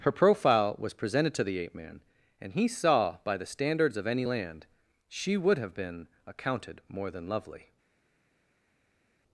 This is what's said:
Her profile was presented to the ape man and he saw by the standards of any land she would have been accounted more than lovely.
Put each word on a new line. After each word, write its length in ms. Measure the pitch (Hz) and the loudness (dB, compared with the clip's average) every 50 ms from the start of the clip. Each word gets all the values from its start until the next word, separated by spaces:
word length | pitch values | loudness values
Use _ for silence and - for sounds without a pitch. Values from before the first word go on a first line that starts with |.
Her 100 | - 147 | 2 0
profile 640 | - - 190 196 208 202 - 143 117 110 104 104 - - | 4 6 6 6 6 6 6 6 6 6 4 2 -2 -4
was 140 | - 104 - | -6 -8 -6
presented 400 | - - 104 107 139 160 156 - | -4 -4 0 2 2 2 2 0
to 80 | - 117 | 0 -2
the 160 | 98 95 92 | -2 -2 -4
ape 160 | 85 - - | -6 -6 -10
man 260 | 87 80 80 78 80 _ _ _ _ _ _ _ _ | -12 -14 -14 -16 -18 _ _ _ _ _ _ _ _
and 140 | 104 98 95 | -14 -6 -2
he 140 | 160 233 | 0 0
saw 500 | 233 - - - 165 147 120 104 85 85 - _ | 0 -2 2 4 4 6 6 4 2 -2 -4 _
by 140 | 107 98 | -4 -2
the 80 | 90 90 | -2 -4
standards 520 | - - - 135 147 160 160 160 147 104 | -10 -6 -4 -2 -2 2 2 2 2 2
of 100 | 104 92 | -2 -2
any 180 | 110 120 127 127 | -2 -2 -2 -2
land 420 | 120 123 117 95 85 80 80 - _ _ _ _ _ _ _ _ _ | -2 -2 -4 -4 -8 -10 -14 -18 _ _ _ _ _ _ _ _ _
she 260 | - - - 185 202 | -12 -6 -2 0 0
would 220 | 202 165 190 202 | 2 4 2 2
have 160 | 139 113 95 90 | 2 0 -6 -6
been 340 | - 95 87 87 85 85 _ _ _ _ | -6 -6 -6 -8 -10 -14 _ _ _ _
accounted 560 | - 98 - - 135 131 113 - - 82 - _ | -18 -16 -6 -4 -4 -4 -4 -6 -12 -16 -16 _
more 240 | _ 95 95 98 95 | _ -8 -6 -6 -6
than 160 | 87 90 85 | -8 -8 -6
lovely. 440 | 90 107 110 - - - - - _ _ _ _ _ _ _ _ _ _ _ _ _ _ _ _ _ _ _ _ _ _ _ _ _ _ _ _ _ _ _ _ _ | -4 -4 -4 -6 -8 -16 -16 -18 _ _ _ _ _ _ _ _ _ _ _ _ _ _ _ _ _ _ _ _ _ _ _ _ _ _ _ _ _ _ _ _ _